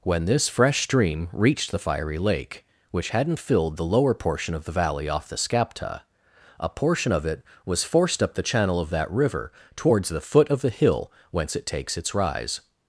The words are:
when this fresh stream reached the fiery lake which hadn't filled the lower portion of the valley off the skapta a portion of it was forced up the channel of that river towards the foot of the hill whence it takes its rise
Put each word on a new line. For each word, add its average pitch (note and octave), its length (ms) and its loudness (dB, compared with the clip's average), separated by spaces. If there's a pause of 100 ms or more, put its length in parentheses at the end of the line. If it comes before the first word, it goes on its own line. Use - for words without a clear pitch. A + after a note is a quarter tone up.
when E2+ 220 0
this B2+ 240 2
fresh C3 320 2
stream F2 500 0
reached - 420 2
the G2 60 -2
fiery D2+ 400 -4
lake F2 480 -2 (240)
which F2 200 -4
hadn't D3 260 0
filled - 400 0
the D#2+ 80 -4
lower A#2 300 2
portion E2 400 -4
of D#2 100 -6
the E2+ 80 -8
valley D2+ 380 -2
off D2 180 -4
the - 80 -8
skapta - 640 -4 (560)
a - 120 -4
portion D3+ 420 0
of D#2 140 0
it D#2 160 -4 (240)
was F2+ 180 -2
forced E3+ 380 2
up G2 120 0
the F#2+ 80 -2
channel F#2+ 380 2
of D#2+ 100 -4
that - 200 -2
river G2+ 420 -2 (240)
towards - 320 2
the D#2+ 140 -4
foot - 280 4
of C3+ 120 0
the B2+ 80 0
hill A2 420 2 (200)
whence D#2+ 220 -2
it E2+ 120 -4
takes - 320 -6
its - 160 -6
rise E2 480 -2 (260)